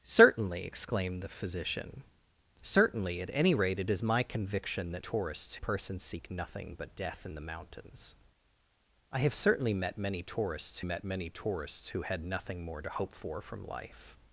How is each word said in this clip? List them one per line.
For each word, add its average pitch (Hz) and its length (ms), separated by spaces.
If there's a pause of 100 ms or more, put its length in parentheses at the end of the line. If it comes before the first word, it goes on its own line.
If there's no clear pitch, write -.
"Certainly!" 95 600
exclaimed 92 560
the 90 80
physician. - 720 (600)
"Certainly! 92 580
At 90 120
any 170 200
rate, 95 260
it 95 100
is 92 120
my 113 220
conviction 98 680
that 90 100
tourists 90 600
persons 98 480
seek - 260
nothing 87 460
but - 200
death 90 300
in 90 80
the 76 80
mountains. - 720 (960)
I 135 80
have 135 140
certainly 131 400
met 92 240
many 98 240
tourists - 600
met 87 260
many 95 260
tourists - 640
who 90 120
had 87 220
nothing 90 400
more 80 180
to - 60
hope - 240
for 85 280
from - 240
life. - 540 (140)